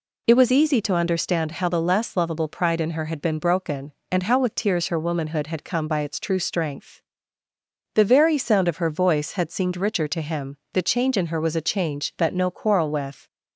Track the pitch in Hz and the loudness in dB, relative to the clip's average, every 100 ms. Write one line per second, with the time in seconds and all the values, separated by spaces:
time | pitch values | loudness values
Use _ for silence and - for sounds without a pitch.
0 | _ _ - 233 240 254 302 240 - 175 | _ _ 4 6 6 4 4 2 0 0
1 | 170 170 - 170 156 160 180 170 170 190 | 0 -2 0 -2 -2 -2 -2 0 0 0
2 | 226 185 170 160 156 - 170 165 160 160 | 0 -2 -2 -2 -4 -2 -2 0 -2 -4
3 | 156 156 165 156 175 185 - 139 143 _ | -6 -4 -2 0 0 0 -2 -6 -8 _
4 | _ 180 180 262 247 - 202 175 - 165 | _ -2 0 0 0 0 0 0 0 -2
5 | 165 170 156 156 147 160 - 170 156 151 | 0 -2 -2 -4 -4 -8 -4 -4 -2 -2
6 | 147 - - 190 - 175 156 135 - - | -2 -6 -2 -2 0 -2 -2 -4 -14 -20
7 | _ _ _ _ _ _ _ _ _ - | _ _ _ _ _ _ _ _ _ 2
8 | 202 262 320 302 - 202 175 156 165 151 | 6 6 6 2 2 2 2 0 -2 2
9 | 185 151 147 - 170 - 180 175 202 - | 2 2 -2 -4 -4 -2 -2 0 -4 -2
10 | 151 170 147 156 135 143 _ 185 175 240 | -4 -4 -4 -4 -6 -12 _ -2 0 0
11 | 262 226 170 160 160 160 - 202 165 143 | 0 0 0 0 0 -2 -2 -2 -2 -4
12 | - - 165 175 185 - 220 196 156 147 | -8 -2 -2 0 -2 -2 0 2 2 -2
13 | 139 - _ _ _ | -6 -12 _ _ _